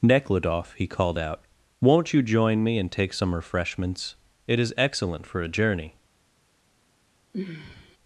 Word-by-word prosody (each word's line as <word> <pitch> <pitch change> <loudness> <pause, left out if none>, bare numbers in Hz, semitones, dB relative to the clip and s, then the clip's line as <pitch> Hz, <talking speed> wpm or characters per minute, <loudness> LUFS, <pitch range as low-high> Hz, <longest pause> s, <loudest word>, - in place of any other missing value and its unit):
"Nekhludoff," 95 -10 +3
he 95 - -4
called 85 -2 -1
out, 80 -2 -5 0.4
"won't 160 +6 +6
you 145 - +7
join 110 -1 +3
me 115 0 +1
and 90 -4 -2
take 95 -1 -1
some 90 -4 -1
refreshments? 90 +2 -4 0.3
It 120 - +3
is 115 -2 0
excellent 125 - 0
for 95 - -5
a 85 - -4
journey." 85 -3 -1
95 Hz, 135 wpm, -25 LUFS, 85-115 Hz, 0.4 s, you